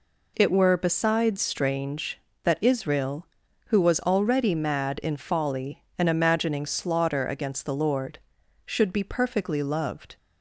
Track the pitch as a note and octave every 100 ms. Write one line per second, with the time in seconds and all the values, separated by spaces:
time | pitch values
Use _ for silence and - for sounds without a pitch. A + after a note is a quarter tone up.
0 | _ _ _ - G3+ F#3+ F#3 F3+ F3 -
1 | G#3+ A3 A3+ G3 - - C3+ C3+ C#3 D3
2 | - - _ _ - E3 A#3+ B3 D#3 C#3+
3 | C3+ D3 - _ _ _ _ G#3 E3+ D#3+
4 | - F#3+ G#3 C4 A#3 E3 D3+ C#3+ C3+ C#3+
5 | D#3+ C#3+ - E3+ D3+ C3+ C3 - _ -
6 | E3+ D#3+ E3 E3 E3 D3 D3 - F3+ E3
7 | E3 C#3 B2+ C#3 C#3 C3+ - C#3 D#3 C#3
8 | C3 - _ _ _ _ - - G3+ G3+
9 | G3 - B3 G#3+ F#3 D3 C#3+ D#3 C#3+ E2+
10 | - - _ _